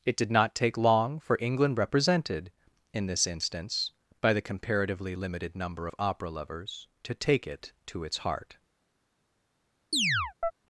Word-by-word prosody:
It 125 -1 0
did 120 -2 0
not 110 -1 +5
take 115 -2 +1
long 115 +6 +4
for 150 - +1
England 130 +2 +2
represented, 140 - +2 0.4
in 105 -3 -2
this 90 -1 +3
instance, 85 -2 -2 0.3
by 110 - +6
the 105 -1 0
comparatively 100 -2 -2
limited 90 -2 -6
number 85 -2 -6
of 85 - -7
opera 100 -3 -2
lovers 80 +4 -9 0.2
to - - -6
take - - +2
it - - -11
to - - -8
its - - -3
heart. - - -5
100 Hz, 140 wpm, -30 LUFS, 90-115 Hz, 0.4 s, by